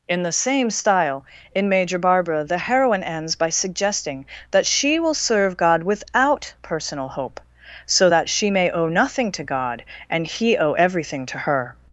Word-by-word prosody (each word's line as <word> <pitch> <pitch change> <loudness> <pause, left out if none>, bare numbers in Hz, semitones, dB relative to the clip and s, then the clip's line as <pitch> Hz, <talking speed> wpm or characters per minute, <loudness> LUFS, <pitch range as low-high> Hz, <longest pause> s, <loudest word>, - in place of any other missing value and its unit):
In 175 0 0
the 170 - -3
same 255 +5 +1
style 170 -10 +1 0.3
in 195 +1 0
Major 185 -1 +1
Barbara 180 -4 +1
the 175 +4 -3
heroine 235 0 +1
ends 160 -1 -4
by 165 - -1
suggesting 175 -6 -2 0.2
that 290 -1 +3
she 295 +3 +3
will 325 -1 0
serve 205 -9 +1
God 165 -1 +3
without 245 +8 0
personal 150 -5 -6
hope, 135 -3 -9 0.5
so 185 -1 +5
that 165 -3 +3
she 210 - +1
may 190 -3 +2
owe 165 -2 -1
nothing 230 - 0
to 160 - -6
God 130 -4 -5 0.3
and 165 0 -1
He 230 +8 0
owe 155 -2 +1
everything 165 -6 0
to 130 - -8
her. 135 - -2
180 Hz, 170 wpm, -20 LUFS, 155-205 Hz, 0.5 s, so